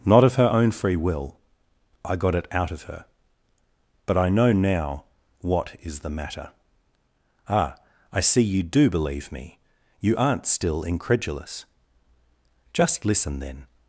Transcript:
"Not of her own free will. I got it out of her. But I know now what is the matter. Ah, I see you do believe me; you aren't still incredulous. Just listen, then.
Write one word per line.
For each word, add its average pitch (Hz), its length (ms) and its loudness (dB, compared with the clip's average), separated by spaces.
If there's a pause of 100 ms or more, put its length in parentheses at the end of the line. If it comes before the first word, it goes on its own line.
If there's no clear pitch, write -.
"Not 110 200 8
of 127 120 4
her 123 140 4
own 113 240 4
free 95 240 -2
will. 78 420 -4 (680)
I 92 100 -2
got 90 200 0
it 85 160 -4
out 90 200 -2
of 78 120 -12
her. 82 220 -14 (1000)
But 90 120 0
I 92 120 4
know 113 220 4
now 90 520 0 (380)
what 90 400 -2
is 76 180 -10
the - 100 -10
matter. 76 420 -10 (960)
Ah, 98 280 -2 (360)
I 98 80 -2
see 120 220 2
you 95 220 0
do 131 260 4
believe 76 420 -4
me; 69 280 -14 (400)
you 107 180 0
aren't 131 280 -2
still 80 380 -2
incredulous. - 840 -4 (1080)
Just - 320 -2
listen, 76 340 -2
then. 67 260 -12 (240)